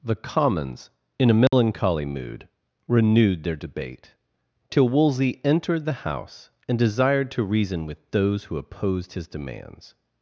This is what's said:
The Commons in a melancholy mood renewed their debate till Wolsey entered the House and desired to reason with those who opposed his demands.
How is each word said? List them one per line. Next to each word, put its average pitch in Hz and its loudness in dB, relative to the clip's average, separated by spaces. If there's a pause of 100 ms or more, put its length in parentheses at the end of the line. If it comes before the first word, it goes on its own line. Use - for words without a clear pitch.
The 113 -2
Commons 85 -2 (300)
in 127 6
a 113 6
melancholy 110 2
mood 64 -10 (400)
renewed 110 4
their 80 -4
debate 71 -12 (560)
till 135 4
Wolsey 135 0
entered 160 0
the 143 -8
House 73 -10 (160)
and 120 0
desired 127 2
to 117 -2
reason 95 -2
with 76 -10 (140)
those 101 0
who 80 -8
opposed 92 -6
his 82 -8
demands. 60 -14 (260)